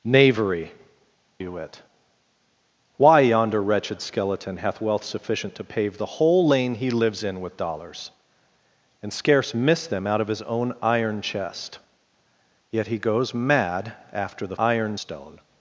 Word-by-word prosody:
Knavery, 110 -9 +4 0.7
you 90 -1 -10
it? - - -13 1.1
Why, 160 -1 +9
yonder 115 -4 +4
wretched 100 0 -1
skeleton 95 -1 -4
hath 95 +3 -5
wealth 105 -1 -1
sufficient - - -5
to - - -10
pave 105 -2 -4
the - - -7
whole 165 +2 +5
lane 130 -3 +3
he 130 +2 -3
lives 115 -4 0
in 95 -3 -5
with 90 -1 -10
dollars, - - -8 0.9
and 105 0 -10
scarce 135 +3 +3
miss 160 +8 +2
them 100 - -4
out 105 +1 +1
of 110 - 0
his 110 0 -4
own 120 +2 -3
iron 110 -2 0
chest; - - -6 0.9
yet 110 -1 -2
he 115 0 -3
goes 115 +2 0
mad 120 -5 0 0.2
after 100 0 -6
the 95 - -9
iron 110 -2 0
stone. - - -12
110 Hz, 145 wpm, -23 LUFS, 100-120 Hz, 1.1 s, Why